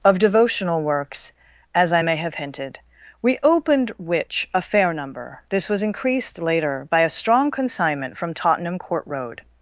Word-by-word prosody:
Of 195 -1 +6
devotional 210 -5 +3
works, 145 -1 0 0.4
as 175 0 +4
I 170 - +5
may 165 0 +1
have 165 0 -5
hinted, 140 -2 -8 0.4
we 250 +2 +2
opened 295 -6 +3
which 170 -1 -1
a 185 - +3
fair 185 -2 +2
number; 135 -5 -11
this 195 -1 +2
was 205 0 0
increased 255 +3 -1
later 155 -5 -2
by 165 0 +4
a 165 - +4
strong 245 - +3
consignment 165 - -1
from 170 -1 -5
Tottenham 170 +2 -1
Court 170 -2 -5
Road. 130 -5 -8
170 Hz, 160 wpm, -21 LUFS, 155-215 Hz, 0.4 s, Of